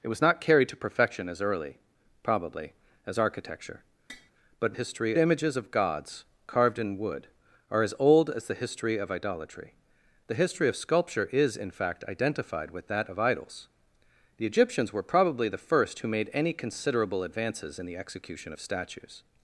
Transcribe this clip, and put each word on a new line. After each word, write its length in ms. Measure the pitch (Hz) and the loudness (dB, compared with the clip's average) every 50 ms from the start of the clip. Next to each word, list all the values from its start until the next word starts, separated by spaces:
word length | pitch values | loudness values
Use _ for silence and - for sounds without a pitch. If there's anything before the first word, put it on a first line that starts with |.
| - | -4
It 40 | |
was 140 | 113 113 - | -6 0 4
not 200 | 151 165 165 - | 4 4 4 2
carried 280 | - - 160 143 127 - | 4 6 6 6 6 4
to 60 | - | 0
perfection 540 | - - 104 - - 120 - - - 90 87 | -8 -8 -4 4 4 4 4 2 -8 -8 -8
as 120 | 85 85 | -6 -4
early, 360 | 101 101 101 85 76 71 69 _ _ _ _ _ _ _ _ _ - | -2 -2 -2 -2 -4 -8 -12 _ _ _ _ _ _ _ _ _ -2
probably, 500 | - 113 101 87 80 - 80 78 78 _ _ _ _ _ _ _ | 0 0 0 -2 -6 -8 -10 -12 -12 _ _ _ _ _ _ _
as 140 | 101 95 113 | -6 0 0
architecture; 640 | 110 104 - 104 - 87 85 - - - - - _ _ _ _ _ _ - - _ _ _ _ _ _ _ _ | 0 0 0 -4 -10 -10 -14 -12 -12 -16 -16 -18 _ _ _ _ _ _ -20 -20 _ _ _ _ _ _ _ _
but 180 | 117 110 | -2 -2
history 420 | 107 117 120 - - - 117 110 110 | -2 -4 -8 -8 -4 -4 -2 2 4
images 400 | 170 160 170 165 - 156 156 127 | 4 4 4 4 2 2 -2 -2
of 160 | 131 107 - - | -2 -6 0 0
gods, 520 | 113 98 87 76 76 - - - - - _ _ _ _ | 2 2 2 0 -4 -6 -10 -16 -16 -18 _ _ _ _
carved 320 | - - 123 120 120 101 117 | -2 2 4 4 4 4 0
in 180 | 110 101 98 | -4 -4 -4
wood, 300 | 98 107 101 80 - - - _ _ _ _ _ _ _ _ | -4 -4 -6 -6 -6 -10 -16 _ _ _ _ _ _ _ _
are 140 | 104 110 110 | 2 2 2
as 120 | 98 - - | 2 0 4
old 300 | 135 143 156 160 160 147 | 8 8 8 8 8 4
as 180 | - 113 - | -2 -6 -4
the 80 | - 98 | -6 -4
history 420 | - 123 120 - - - 113 110 | -4 -4 -6 -6 -4 -2 -2 -2
of 140 | 104 101 90 | -2 -2 -4
idolatry. 640 | 95 92 - 101 92 80 80 - - - - - _ _ _ _ _ _ _ _ _ _ _ - | -4 -4 -4 -4 -6 -6 -8 -12 -12 -16 -16 -18 _ _ _ _ _ _ _ _ _ _ _ -8
The 60 | 113 | 0
history 340 | 104 180 180 - - 165 123 | 0 0 0 0 0 0 0
of 80 | 101 | 0
sculpture 520 | - - - 160 175 175 - - 113 98 - - | -2 -2 2 2 2 2 0 -2 -4 -4 0 2
is 240 | 135 147 131 101 | 2 2 2 0
in 140 | 101 104 92 | -6 -10 -10
fact 340 | - - 98 87 85 - - | -4 -4 -4 -4 -4 -6 -10
identified 640 | - 98 - 123 143 143 - 127 - 92 80 78 - | -12 -4 0 0 0 0 -2 -6 -6 -6 -6 -6 -8
with 160 | 82 90 - | -10 -14 -8
that 220 | - 104 104 110 - | -4 -4 -4 -4 -4
of 100 | 90 95 | -2 0
idols. 480 | 110 123 117 71 - - - - - _ _ _ _ _ _ _ _ _ _ _ _ _ _ | 2 2 0 0 -4 -12 -16 -20 -20 _ _ _ _ _ _ _ _ _ _ _ _ _ _
The 100 | _ 113 | _ -6
Egyptians 460 | 107 107 214 247 240 - - 120 101 - | 0 4 4 4 4 4 -2 -2 0 -2
were 100 | 104 92 | -6 -4
probably 460 | - - 180 190 175 143 117 117 107 | 2 4 4 4 4 2 0 -2 -2
the 80 | 92 | -2
first 420 | 92 - - 160 147 110 - - - | -6 -2 2 4 4 4 2 -2 -8
who 80 | - | -4
made 240 | 113 110 107 107 - - | -2 -2 -2 -2 -2 -2
any 200 | 139 156 170 156 | 0 0 0 -2
considerable 680 | - - 117 - - - 147 123 120 110 95 101 95 92 | -4 -8 -8 -8 -4 -4 0 0 0 0 0 0 -4 -4
advances 560 | 85 - 113 113 113 107 - - 76 - - | -4 -4 -4 -4 -4 -4 -6 -10 -10 -10 -10
in 60 | 90 | -10
the 120 | 87 85 | -10 -10
execution 560 | 90 95 - - 95 - - 85 76 - 82 | -10 -10 -10 -12 -14 -12 -12 -12 -12 -12 -14
of 100 | 78 - | -14 -14
statues. 640 | - - 101 90 90 - - - - - - - _ _ _ _ | -8 -6 -6 -6 -6 -8 -12 -16 -16 -18 -20 -20 _ _ _ _